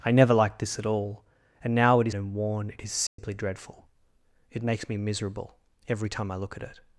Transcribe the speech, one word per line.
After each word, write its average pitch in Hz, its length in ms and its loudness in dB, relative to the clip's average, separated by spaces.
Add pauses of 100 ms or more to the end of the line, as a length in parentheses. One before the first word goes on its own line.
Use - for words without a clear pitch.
I 120 80 0
never 123 220 8
liked 107 260 4
this - 200 -6
at 110 60 -10
all, 104 380 -2 (380)
and 117 140 0
now 120 240 6
it 113 80 2
is 104 80 -2
and 98 200 -6
worn 104 360 -4
it - 120 -16
is 104 80 -10
simply - 420 -6
dreadful. - 540 -8 (640)
It 117 120 -6
makes 117 260 -2
me 107 80 -4
miserable 104 600 -6 (300)
every 110 220 -2
time 101 240 -6
I 92 40 -8
look 98 200 -8
at - 60 -12
it." - 220 -18 (140)